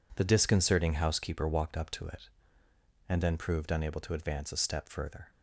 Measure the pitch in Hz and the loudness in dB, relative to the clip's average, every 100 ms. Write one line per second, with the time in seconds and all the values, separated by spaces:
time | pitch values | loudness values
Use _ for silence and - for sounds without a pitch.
0 | _ - 95 107 - 101 - 92 82 76 | _ -2 4 4 6 4 6 4 4 2
1 | 80 - - 80 78 78 78 80 80 - | 0 0 -6 -2 0 0 -2 -6 -6 -8
2 | 80 - - _ _ _ _ _ _ _ | -10 -12 -18 _ _ _ _ _ _ _
3 | - 90 85 82 - 82 78 82 78 76 | -2 2 2 0 0 -2 0 -2 -2 -4
4 | - 80 76 73 71 - - 76 - - | -6 -4 -4 -4 -6 -4 -2 -4 -6 -8
5 | 73 - - _ | -8 -10 -18 _